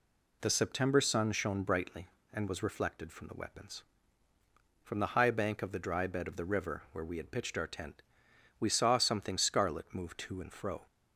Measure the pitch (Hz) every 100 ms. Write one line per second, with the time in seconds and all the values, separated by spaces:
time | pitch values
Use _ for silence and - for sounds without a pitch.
0 | _ _ _ _ 107 - 113 - 131 139
1 | - 117 107 104 107 98 95 92 - -
2 | 92 _ _ 110 101 92 104 - 92 -
3 | 82 - - - - - 98 - - _
4 | _ _ _ _ _ _ _ _ - 104
5 | 101 123 120 113 104 104 98 95 87 85
6 | 92 90 87 - 87 101 85 73 - 80
7 | 80 82 73 82 - 98 80 - 73 -
8 | _ _ _ - - _ 107 - 120 123
9 | - 107 95 92 - 120 95 80 - 98
10 | 85 - - 92 82 - 104 82 - _
11 | _